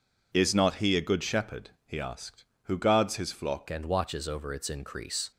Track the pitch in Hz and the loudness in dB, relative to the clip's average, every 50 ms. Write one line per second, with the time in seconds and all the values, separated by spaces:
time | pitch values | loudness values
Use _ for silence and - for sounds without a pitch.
0 | _ _ _ _ _ _ - 90 95 90 98 101 95 92 - - 110 98 95 87 | _ _ _ _ _ _ 2 2 4 4 4 4 4 4 4 2 2 2 4 2
1 | 80 - 98 87 - - - 110 104 - - 60 - - _ _ _ _ - 78 | 4 2 0 0 0 -2 -2 -2 -2 -4 -12 -14 -14 -16 _ _ _ _ -6 -6
2 | 69 64 60 - - - _ - - _ _ _ _ - 95 87 90 107 107 110 | -6 -6 -8 -10 -14 -16 _ -20 -20 _ _ _ _ -4 -2 2 4 6 6 6
3 | 107 98 - - 92 - - - 82 73 71 71 - - 82 80 78 80 92 92 | 4 2 0 -4 -4 -6 -6 -6 -4 -4 -4 -4 -6 -10 -8 -8 -2 0 0 0
4 | 90 - - 76 69 76 76 76 73 71 69 69 - - 78 71 67 - - - | 0 -2 -6 -6 -6 -6 -6 -6 -6 -8 -8 -6 -6 -8 -8 -8 -8 -10 -10 -10
5 | 55 - - - - - _ | -8 -6 -6 -6 -6 -6 _